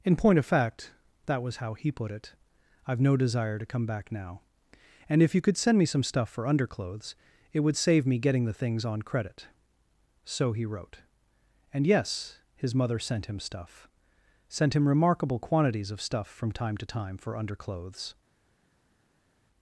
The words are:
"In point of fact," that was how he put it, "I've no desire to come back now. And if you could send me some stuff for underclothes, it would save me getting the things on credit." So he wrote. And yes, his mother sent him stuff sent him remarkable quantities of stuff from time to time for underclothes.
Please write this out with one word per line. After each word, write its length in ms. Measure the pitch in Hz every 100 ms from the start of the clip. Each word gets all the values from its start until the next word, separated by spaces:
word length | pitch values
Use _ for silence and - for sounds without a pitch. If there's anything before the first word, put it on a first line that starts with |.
"In 120 | 196
point 240 | 165 220 170
of 60 |
fact," 480 | - 160 117 - - _ _ _ -
that 160 | 135
was 140 | 123 -
how 180 | 117
he 160 | 110 151
put 180 | - 110
it, 240 | 107 - _ _ _ _ _ -
"I've 140 | 123
no 140 | 139
desire 440 | 135 127 117 110 107
to 80 | 110
come 180 | 123
back 260 | 113 107 -
now. 300 | 107 90 92 _ _ _ _ _ _ -
And 140 | 151
if 140 | 165
you 60 | 185
could 160 | 208 180
send 200 | 233 220
me 80 |
some 180 | 160 139
stuff 260 | 123 135 110
for 180 | - 117
underclothes, 680 | 147 123 - 90 107 - - _ _ _
it 60 | 156
would 180 | 151 147
save 300 | - 165 131
me 100 | 123
getting 280 | 139 131
the 80 | 117
things 320 | - 123 113
on 180 | 113 107
credit." 440 | - 131 98 - - _ _ _ _ _ _ _
So 300 | - - 131
he 120 | 110
wrote. 340 | 113 104 - - _ _ _ _ _ _ _
And 140 | 139
yes, 540 | 147 202 - - - - _
his 180 | _ 131
mother 240 | 127 123 117
sent 300 | - 117 -
him 120 | 101
stuff 480 | - 92 85 - - _ _ _ _ _ _
sent 280 | - 147
him 140 | 147 143
remarkable 500 | 143 170 170 139 123
quantities 520 | - 160 143 107 98
of 100 | 104
stuff 260 | - 117 101
from 240 | - 117
time 240 | - 113
to 100 | 107
time 300 | 104 117 98
for 220 | 95 - 110
underclothes. 760 | 107 101 - 92 92 - - - _ _ _ _ _ _ _ _ _ _ _ _ _ _